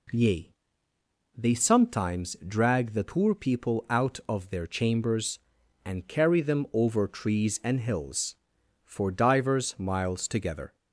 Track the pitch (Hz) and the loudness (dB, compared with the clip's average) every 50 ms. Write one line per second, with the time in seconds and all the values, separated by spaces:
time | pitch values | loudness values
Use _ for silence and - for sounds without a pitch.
0 | _ - - 117 120 110 92 80 - _ _ _ _ _ _ _ _ _ _ _ | _ -4 0 2 4 4 2 0 -6 _ _ _ _ _ _ _ _ _ _ _
1 | _ _ _ _ _ _ _ 117 110 120 120 120 - - 226 247 233 240 - 110 | _ _ _ _ _ _ _ -2 0 0 2 2 4 4 6 6 6 4 2 -2
2 | 95 87 87 90 87 - - - - 87 101 107 113 120 127 127 123 113 104 107 | -2 0 -2 -4 -6 -8 -10 -12 -10 -4 0 2 4 4 4 2 0 -2 -2 -4
3 | 101 - - 170 202 214 202 - - 135 127 120 - 120 117 110 - - 120 120 | -4 -2 0 2 2 2 0 0 0 -2 -2 0 0 -2 -2 -2 -2 0 0 0
4 | 131 131 - - - - 113 101 90 95 98 90 85 - - - 120 113 113 113 | 0 0 -4 -8 -6 -4 -4 -4 -4 -6 -6 -6 -6 -6 -4 0 0 2 2 2
5 | 113 117 113 113 110 - - - _ _ _ _ _ _ _ _ _ 92 95 92 | 0 0 -2 -2 -2 -6 -8 -10 _ _ _ _ _ _ _ _ _ -6 -6 -6
6 | 87 - - 151 156 165 175 175 147 147 147 143 143 - - 113 117 113 113 110 | -8 -4 0 2 4 4 4 2 2 2 0 0 -2 0 0 2 2 2 2 0
7 | 101 92 - - - 107 107 107 107 107 - - - 117 127 131 110 123 110 82 | 0 0 -4 -4 -2 0 2 2 2 0 -2 -2 -2 -2 -2 0 0 -2 -4 -4
8 | 71 67 - - - - - _ _ _ _ _ _ _ _ _ _ _ - - | -4 -6 -6 -6 -6 -6 -8 _ _ _ _ _ _ _ _ _ _ _ -4 -2
9 | 101 98 92 95 117 123 135 131 123 131 135 131 127 - - - 95 95 95 95 | -2 -2 0 2 2 4 4 4 2 2 0 0 -2 -4 -8 -6 -4 -2 -2 0
10 | 95 92 92 92 - - - 110 92 87 78 76 67 - _ _ _ _ | 0 -2 -4 -4 -6 -4 -4 -2 -2 -4 -6 -6 -12 -14 _ _ _ _